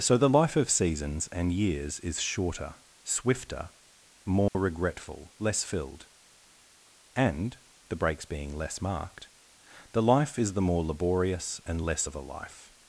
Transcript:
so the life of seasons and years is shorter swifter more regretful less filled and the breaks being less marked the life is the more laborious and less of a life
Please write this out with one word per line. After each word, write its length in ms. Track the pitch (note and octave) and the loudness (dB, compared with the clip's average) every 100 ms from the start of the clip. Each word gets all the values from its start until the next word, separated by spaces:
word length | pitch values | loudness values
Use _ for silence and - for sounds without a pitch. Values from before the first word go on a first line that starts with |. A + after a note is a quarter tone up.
so 160 | - B2 | 4 6
the 180 | C#3 | 6
life 200 | C#3+ D#3+ | 6 4
of 160 | D#3 B2+ | 2 2
seasons 580 | - F2+ D2+ D2 D2+ - | 2 2 0 -2 -4 -4
and 220 | E2+ F2 | -2 0
years 460 | F2 G#2 C#2+ C#2+ - | 2 2 0 -4 -6
is 200 | F2 D#2 | -6 -4
shorter 540 | - - F2+ D#2 D2 - - - | -2 -2 -2 -4 -10 -12 -20 -16
swifter 680 | - - A#2+ C3 - C#2 E2+ - - - - - | -6 -2 0 0 -2 -10 -10 -14 -20 -20 -20 -12
more 340 | - F#2+ G2+ F#2+ | 0 2 2 2
regretful 760 | F#2+ E2 F2 - - C#2+ D2 - | -2 0 -4 -4 -14 -16 -16 -4
less 260 | G#2+ G#2 | -2 -2
filled 440 | - F#2 C2+ C#2+ - - - - - - - - - - - | -2 -4 -6 -12 -20 -20 -20 -20 -20 -20 -20 -20 -20 -20 -8
and 420 | - B2+ D2 A2 - - - - | 0 0 0 -4 -6 -20 -20 -10
the 60 | |
breaks 300 | E2 E2+ D#2+ | -2 0 -2
being 300 | - D2+ C#2+ | -6 -8 -6
less 260 | D2 D#2 - | -6 -8 -4
marked 480 | F#2 F2 E2+ - - - - - - - - | -4 -4 -8 -12 -20 -20 -20 -20 -20 -20 -2
the 100 | A#2 | 2
life 380 | A2+ C3 D3 - | 6 6 4 0
is 140 | G#2+ | 0
the 80 | F#2+ | 2
more 220 | F#2 F2 | 4 4
laborious 760 | D#2+ D2+ F2 F#2 F#2 F2+ - - - | 0 0 2 2 2 -2 -6 -8 -6
and 140 | E2 | -4
less 280 | E2 D#2 | -2 -2
of 120 | D2+ C#2 | -4 -8
a 100 | C2+ | -12
life 480 | C2+ - - - - | -12 -14 -18 -20 -20